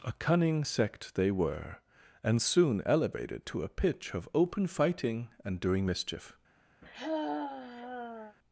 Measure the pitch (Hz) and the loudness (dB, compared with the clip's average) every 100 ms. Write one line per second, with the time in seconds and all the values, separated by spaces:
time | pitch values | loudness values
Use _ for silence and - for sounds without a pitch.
0 | - - - 170 165 156 143 - 107 - | -8 -2 2 4 4 2 0 2 0 -2
1 | - - 95 95 78 76 78 - _ _ | -6 2 2 4 0 0 -10 -14 _ _
2 | - _ 113 117 - 175 165 104 - 156 | -20 _ 2 2 4 4 4 4 2 2
3 | 117 - 60 57 - 110 78 - 185 - | 2 -2 -6 -8 -6 -6 -4 0 0 0
4 | - 92 85 143 175 - 185 - 151 175 | -6 -6 -2 0 0 0 -4 2 0 2
5 | 120 113 117 - 101 90 92 95 95 90 | -2 -4 -8 -10 -6 -2 2 2 2 0
6 | - - - - _ _ _ _ - - | -4 -8 -12 -20 _ _ _ _ -20 -10
7 | 277 311 302 294 285 269 247 240 247 247 | -4 -2 -2 -4 -6 -10 -14 -14 -12 -10
8 | 233 226 214 _ _ | -10 -12 -14 _ _